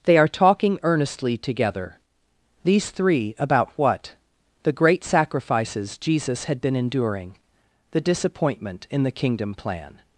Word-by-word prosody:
They 175 -2 +8
are 155 0 +8
talking 195 +3 +4
earnestly 145 -7 0
together, 100 -7 -4 0.6
these 195 +3 +3
three, 150 - 0
about - - +2
what? - - 0 0.5
The 155 - +2
great 160 +5 +4
sacrifices 115 -8 -1
Jesus 150 -6 -2
had 145 -6 -3
been 135 -2 0
enduring? 110 -7 -3 0.5
The 160 - 0
disappointment 155 - -2
in 140 -1 0
the 130 -1 -1
kingdom 115 -6 -3
plan? 90 -7 -9
135 Hz, 130 wpm, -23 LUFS, 110-160 Hz, 0.6 s, They